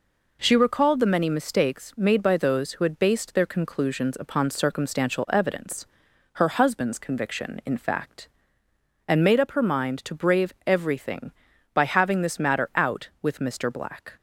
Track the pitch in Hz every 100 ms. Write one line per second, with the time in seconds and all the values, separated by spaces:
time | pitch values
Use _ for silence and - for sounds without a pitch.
0 | _ _ _ _ - 240 240 - 294 285
1 | 220 180 160 151 - 196 139 - - -
2 | 202 220 196 180 139 131 139 - 170 156
3 | 190 226 - - 175 180 165 - 135 131
4 | 131 - - 147 139 - 147 - 143 -
5 | 127 - - 202 185 - - - - _
6 | _ _ _ - 165 - 262 226 123 -
7 | - 127 113 - - - - 123 - -
8 | - - - _ _ _ _ _ _ _
9 | - 156 175 240 277 294 233 139 131 131
10 | - 160 175 185 185 - - 185 165 139
11 | - 95 - _ _ _ _ - 143 190
12 | 185 196 170 - 147 135 123 - 143 -
13 | - _ 151 - 131 - 123 - - -
14 | - -